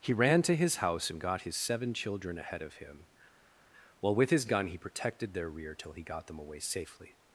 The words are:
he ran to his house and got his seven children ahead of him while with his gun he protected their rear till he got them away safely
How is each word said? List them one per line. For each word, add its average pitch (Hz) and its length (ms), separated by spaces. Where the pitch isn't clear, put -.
he 127 100
ran 135 300
to 175 120
his 165 220
house 85 340
and 80 100
got 90 220
his 87 120
seven 120 380
children 92 460
ahead 80 240
of 76 140
him 73 280
while 101 160
with 127 160
his 156 140
gun 101 240
he 78 100
protected - 560
their 85 160
rear 78 240
till 78 180
he 82 120
got 80 240
them 80 100
away 76 220
safely - 560